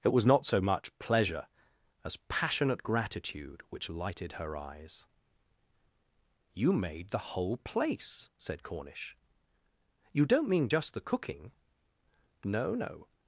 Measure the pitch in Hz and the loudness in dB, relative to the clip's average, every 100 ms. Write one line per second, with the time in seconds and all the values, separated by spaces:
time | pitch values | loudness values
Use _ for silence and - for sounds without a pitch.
0 | 110 123 110 135 - 104 98 92 - _ | 4 6 6 6 6 4 4 0 -2 _
1 | - 117 95 80 - _ _ _ _ _ | 2 4 4 -2 -8 _ _ _ _ _
2 | - - _ - 160 - 139 127 - 113 | -10 -10 _ -2 0 2 2 0 0 0
3 | 107 - - 78 69 67 - - - 82 | 0 -6 -8 -8 -12 -14 -14 -8 -6 -4
4 | 90 87 85 - 78 76 71 76 78 - | -6 -6 -10 -6 -6 -6 -8 -12 -14 -14
5 | - _ _ _ _ _ _ _ _ _ | -16 _ _ _ _ _ _ _ _ _
6 | _ _ _ _ _ 90 131 175 87 80 | _ _ _ _ _ 0 2 4 0 -6
7 | 87 - - 95 90 120 - 226 302 - | -6 -6 -4 -2 -2 -2 -4 -2 -2 -2
8 | - - - _ - - - 85 69 - | -6 -6 -10 _ -8 -8 -8 -10 -8 -12
9 | - - _ _ _ _ _ _ _ _ | -14 -16 _ _ _ _ _ _ _ _
10 | _ 139 143 277 269 185 123 160 - - | _ 2 4 4 6 4 4 2 0 -8
11 | - 247 - 73 87 _ _ _ _ _ | -2 -2 -2 -10 -14 _ _ _ _ _
12 | _ _ _ _ 101 104 131 240 - 78 | _ _ _ _ -4 -2 0 -2 -4 -10
13 | - _ | -18 _